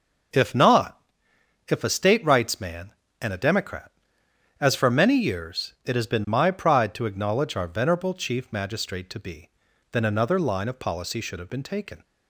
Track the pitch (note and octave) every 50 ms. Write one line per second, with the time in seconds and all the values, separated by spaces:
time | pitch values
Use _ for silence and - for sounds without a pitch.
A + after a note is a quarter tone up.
0 | _ _ _ _ _ _ - C3+ B2 - - A#2+ D3+ G#3+ B3 E3+ - - - _
1 | _ _ _ _ _ _ _ _ _ _ _ _ _ - D#3+ - - A2+ - -
2 | - F#3 A3 A3+ E3+ D3+ C#3 B2 A2+ - - - G2+ F2 E2 E2+ F2 G2 _ _
3 | _ _ _ _ - A2 F#2+ F2+ - C#3+ F#3 G3+ - - - - - - _ _
4 | _ _ _ _ _ _ _ _ _ _ _ _ D3 C#3 - - C#3 B2 A#2+ C3+
5 | F3 A#3+ C#4+ C4+ A3 C#3 F#2+ F2 E2 - - - - - _ _ _ C#3 B2 B2
6 | A2+ - A#2+ A2 G#2 G2 G#2+ B2 D#3 F#3+ F#3 - - E3+ D3 B2+ A2+ G#2+ - -
7 | A#2+ G#2+ F#2+ G2+ G#2 G#2 G#2+ B2+ D3+ C#3+ - G2+ F2+ E2+ E2+ G#2+ A#2+ D#3 F3 F3
8 | F#3 F#3 F3+ - - - B2 B2 B2 _ - G#2 G2 G2 A2+ G#2+ - - F#2+ F#2
9 | F#2 _ - A2 - F#2+ E2 D#2 - _ _ _ _ _ _ _ _ _ - A#2+
10 | A2+ G#2+ G#2 A2 A#2 A2+ F3+ G3 E3+ B2 G2 F#2+ G2 A#2+ B2+ _ - G#2+ F2 F2
11 | F2 - - A#2 G#2+ - - F2 F2+ - B2 C3+ C#3+ - G3 G#3 G3+ - - -
12 | _ _ _ _ _